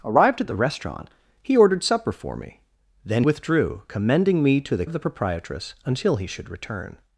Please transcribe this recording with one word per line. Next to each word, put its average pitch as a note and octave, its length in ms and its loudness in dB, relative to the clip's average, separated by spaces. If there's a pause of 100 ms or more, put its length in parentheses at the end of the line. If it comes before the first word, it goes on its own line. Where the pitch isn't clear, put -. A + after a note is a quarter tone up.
Arrived F3+ 380 4
at A#3 60 -4
the F#2 80 -6
restaurant, G#2+ 540 -4 (320)
he C4 160 0
ordered F#3+ 260 6
supper - 280 -2
for B1+ 240 -10
me. - 260 -14 (420)
Then A2 200 0
withdrew, C#3+ 680 0
commending D#3 540 2
me C#3 200 4
to C3 140 -2
the F2 100 -2
of E3 80 -6
the E3 80 -6
proprietress - 760 -6 (100)
until C3+ 320 0
he F#2 100 -6
should - 240 -12
return. F#2 480 -10 (200)